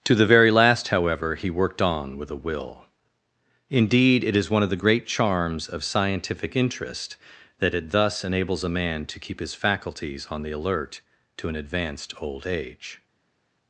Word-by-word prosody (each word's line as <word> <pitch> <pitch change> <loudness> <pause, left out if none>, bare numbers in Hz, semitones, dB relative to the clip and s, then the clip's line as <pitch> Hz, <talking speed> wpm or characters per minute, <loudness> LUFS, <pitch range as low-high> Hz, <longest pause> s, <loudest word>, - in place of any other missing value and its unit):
To 130 - +5
the 110 -1 +6
very 115 +1 +9
last, 115 +2 +6
however, 85 -4 0
he 85 +5 -5
worked 90 +1 -2
on 75 -7 -1
with 75 0 -10
a - - -6
will; - - -8 0.8
indeed, 125 +1 +5
it 110 - 0
is 100 -1 +2
one 105 -1 +3
of 100 - 0
the 100 - -1
great 110 +5 +2
charms 85 -8 -1
of - - -8
scientific 100 +2 -2
interest 125 -1 -3 0.4
that - - +1
it 80 -3 -5
thus 105 0 +1
enables 95 -1 -2
a 90 - -2
man 85 -3 -3
to - - -11
keep - - -11
his - - -7
faculties 70 -1 -3
on 75 -1 -6
the 75 0 -8
alert 75 0 -4 0.4
to - - -7
an 80 - -6
advanced 75 -1 -6
old 70 +3 -8
age. 90 -2 -7
90 Hz, 175 wpm, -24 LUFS, 80-110 Hz, 0.8 s, very